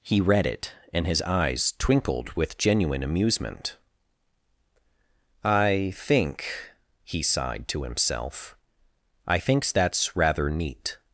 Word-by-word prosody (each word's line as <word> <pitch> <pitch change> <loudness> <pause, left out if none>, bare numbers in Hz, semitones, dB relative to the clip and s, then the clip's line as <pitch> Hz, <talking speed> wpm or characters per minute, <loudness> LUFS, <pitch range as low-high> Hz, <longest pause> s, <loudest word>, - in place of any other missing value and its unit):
He 105 -2 +2
read 100 0 +4
it, 65 - -5 0.2
and 85 0 0
his 85 -3 +2
eyes 85 -9 +1
twinkled 130 - 0
with - - -3
genuine 90 -11 +2
amusement. 95 +11 -1 1.7
"I 100 -3 +3
think," 110 - +1 0.6
he - - -5
sighed 65 -1 0
to - - -3
himself, - - -2 0.7
"I - - +3
thinks 135 +1 +2
that's 90 -2 +2
rather 75 -3 +2
neat." 75 -3 -5
90 Hz, 115 wpm, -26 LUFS, 75-105 Hz, 1.7 s, read